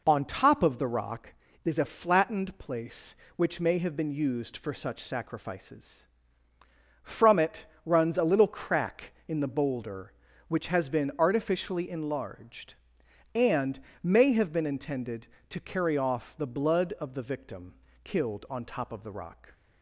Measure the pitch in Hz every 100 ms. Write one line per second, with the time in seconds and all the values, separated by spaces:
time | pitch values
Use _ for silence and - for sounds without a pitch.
0 | - 147 139 - 269 294 165 120 131 117
1 | 104 113 - - _ _ 170 160 143 -
2 | 175 180 196 208 185 - - 120 117 -
3 | - - - - 170 - 170 180 175 147
4 | 151 143 143 120 113 - 151 135 135 113
5 | - 127 - 107 - 95 - 113 - -
6 | _ _ _ _ _ _ _ _ _ _
7 | - - 220 196 160 - - _ - 165
8 | 160 156 165 196 202 - - 160 107 -
9 | - _ - 156 139 147 143 123 107 95
10 | 92 _ _ _ _ 160 - 175 139 151
11 | 143 143 165 214 - 185 - 180 180 170
12 | 151 147 104 - 117 - - - _ _
13 | _ _ - 226 247 151 135 135 - -
14 | 170 208 277 226 185 165 156 139 - 135
15 | 123 117 - - _ - - 190 170 143
16 | 131 123 - - 139 131 147 170 180 -
17 | 143 131 117 131 - 95 90 - _ _
18 | - 185 123 104 - 127 117 - 120 110
19 | 107 98 85 - - _ _ _